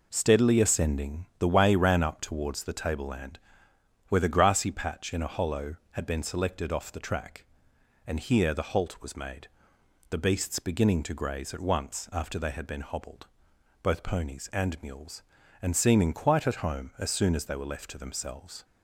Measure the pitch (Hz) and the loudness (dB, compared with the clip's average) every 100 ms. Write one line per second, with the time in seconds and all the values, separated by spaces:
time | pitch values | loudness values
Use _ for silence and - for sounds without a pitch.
0 | _ - - 110 120 117 104 - 80 69 | _ 0 6 6 8 6 4 4 2 0
1 | 71 78 92 _ 90 95 101 98 90 90 | -4 -8 -12 _ 4 6 6 6 6 4
2 | 78 - - 78 73 69 - 78 82 73 | 2 -4 -8 -6 -6 -6 -8 -4 -4 -4
3 | 69 65 67 - _ _ _ _ _ _ | -6 -10 -12 -16 _ _ _ _ _ _
4 | _ 95 85 87 95 101 101 - 82 - | _ 2 4 6 6 4 -2 -4 -8 -8
5 | - 87 76 - 82 73 73 78 _ - | -6 -4 -4 -2 -2 -2 -8 -12 _ -8
6 | 85 80 78 90 90 - 80 80 - 80 | -4 -4 -2 -2 -4 -4 -4 -4 -6 -14
7 | - 78 - - _ _ _ _ _ _ | -6 -6 -6 -20 _ _ _ _ _ _
8 | - 80 - 117 82 76 - 104 87 - | -6 -6 2 4 4 0 0 -2 -2 -8
9 | 69 73 67 65 - _ _ _ _ _ | -14 -10 -12 -12 -20 _ _ _ _ _
10 | _ 82 95 98 - - - 85 107 87 | _ 0 2 0 -2 -4 -4 2 4 4
11 | - 76 71 69 69 82 87 82 67 - | -2 -6 -4 -6 -10 -6 0 0 -2 -12
12 | - 85 80 90 78 76 71 73 69 - | -6 -6 -4 -4 -4 -6 -8 -8 -6 -8
13 | - - - _ _ _ _ _ 95 82 | -10 -20 -20 _ _ _ _ _ 0 0
14 | - 92 76 67 - 98 92 80 73 67 | 0 -2 -2 -8 -6 -2 -2 -2 -10 -14
15 | 76 - _ _ _ _ 90 87 120 113 | -16 -18 _ _ _ _ -2 2 6 6
16 | 82 - 147 156 139 - 85 69 65 - | 6 2 2 2 0 -2 -4 -4 -10 -8
17 | - - 98 80 - 71 69 73 - 67 | -6 0 2 2 -2 -8 -6 -10 -12 -12
18 | 67 - 65 64 - - _ _ | -10 -8 -8 -12 -16 -20 _ _